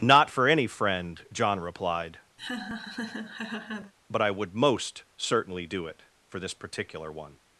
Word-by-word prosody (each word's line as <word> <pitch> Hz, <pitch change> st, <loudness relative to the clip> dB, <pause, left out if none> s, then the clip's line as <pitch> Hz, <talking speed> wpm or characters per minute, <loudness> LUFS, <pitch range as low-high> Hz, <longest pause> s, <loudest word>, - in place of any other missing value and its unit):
"Not 140 Hz, +5 st, +10 dB
for 125 Hz, -1 st, +4 dB
any 150 Hz, -4 st, +7 dB
friend," 90 Hz, -7 st, -1 dB
John 100 Hz, -1 st, +2 dB
replied. 85 Hz, -1 st, -4 dB, 1.9 s
"But 115 Hz, -, 0 dB
I 105 Hz, -2 st, +5 dB
would 100 Hz, -2 st, -5 dB
most -, -, +2 dB
certainly 90 Hz, -2 st, 0 dB
do 90 Hz, 0 st, -4 dB
it 80 Hz, -, -12 dB, 0.3 s
for -, -, -9 dB
this -, -, -6 dB
particular 80 Hz, -1 st, -8 dB
one." 75 Hz, -2 st, -14 dB
90 Hz, 135 wpm, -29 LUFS, 85-105 Hz, 1.9 s, Not